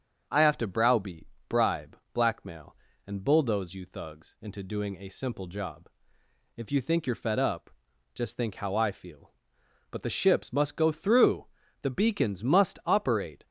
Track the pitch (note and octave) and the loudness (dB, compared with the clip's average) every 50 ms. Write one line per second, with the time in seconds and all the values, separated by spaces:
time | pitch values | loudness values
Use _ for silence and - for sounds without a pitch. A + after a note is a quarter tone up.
0 | _ _ _ _ _ _ A#2+ D3 D#3 D3+ D3 - A#2+ G2 F2+ A2+ A2+ B2 B2+ A2 | _ _ _ _ _ _ 2 4 4 4 4 2 -4 -4 0 2 4 4 4 4
1 | F#2+ G2 E2+ D#2+ - - - _ _ _ A2+ A#2 A2+ G2+ F2 D#2 D2+ D2+ - _ | 0 -4 -10 -10 -16 -20 -20 _ _ _ 0 2 2 2 0 -2 -6 -12 -20 _
2 | _ _ _ A#2+ A#2 A#2 A2 - _ F#2+ E2+ D#2+ D2 - _ _ _ _ _ _ | _ _ _ 2 2 2 0 -2 _ -12 -12 -12 -14 -18 _ _ _ _ _ _
3 | _ - G2+ G2 F#2+ C#3 D3 D#3+ C#3+ A#2+ G#2+ G2+ F#2+ E2+ F2+ F#2+ F#2 _ - G2+ | _ -8 -8 -4 0 2 2 4 4 2 0 0 -2 -6 -8 -12 -12 _ -10 -10
4 | E2+ D#2+ D#2 D#2 D#2 - - _ G2+ G#2+ F2+ G2+ F#2+ F#2 G#2 G#2 G2+ G2+ G2 E2+ | -8 -8 -10 -14 -18 -20 -20 _ -12 -10 -8 -8 -8 -6 -4 -4 -4 -4 -6 -8
5 | G2 F#2+ - - - B2+ A#2 - F#2+ F2 E2+ G#2 G2 E2+ D2 D#2+ F2 - _ _ | -12 -12 -10 -6 -6 -6 -6 -6 -10 -8 -6 -6 -6 -6 -8 -12 -20 -20 _ _
6 | _ _ _ _ _ _ _ _ _ _ _ - A2+ - C#3+ C#3 - - E3 E3+ | _ _ _ _ _ _ _ _ _ _ _ -12 -8 -2 -2 -2 0 0 -2 0
7 | - C3 A#2 - - A2+ A2 A#2+ C3+ A#2 F2+ E2+ _ - - _ _ _ _ _ | 0 -2 -4 -2 -2 -2 0 0 0 0 -2 -4 _ -20 -20 _ _ _ _ _
8 | _ _ _ - A#2+ A2+ - - A#2+ A2 - - G#2 G2 F#2+ G#2+ A2+ G#2+ G2 - | _ _ _ -6 -6 -6 -2 -4 -4 -4 -4 -4 -4 -2 0 0 0 0 -2 -6
9 | - F2+ D2+ C#2 C#2 - _ _ _ _ _ _ _ _ _ _ _ _ - A#2 | -14 -16 -16 -16 -20 -20 _ _ _ _ _ _ _ _ _ _ _ _ -10 -6
10 | - A#2+ - - - F#3+ E3+ - - - - C#3+ D3 C#3+ - - D#3+ D#3+ D#3 - | -4 -4 -4 2 4 4 4 4 0 -2 0 0 0 0 0 2 0 0 0 0
11 | - G3 A#3 B3+ A#3+ C#3 F#2+ D#2+ - _ _ _ _ _ _ _ - C3+ B2 - | 0 4 6 6 6 6 4 0 -8 _ _ _ _ _ _ _ -4 -4 0 2
12 | G#3 A#3 G#3 - C#3 G#2+ G2 F#2+ G#2+ B2+ D#3 F#3+ G3 - - - _ E3 F#3+ G#3 | 0 0 2 0 0 0 0 -2 0 4 4 4 4 2 -2 -6 _ 2 2 2
13 | - C3 A#2 G#2 F#2 D#2+ D2 _ _ _ | 2 0 0 0 -2 -6 -10 _ _ _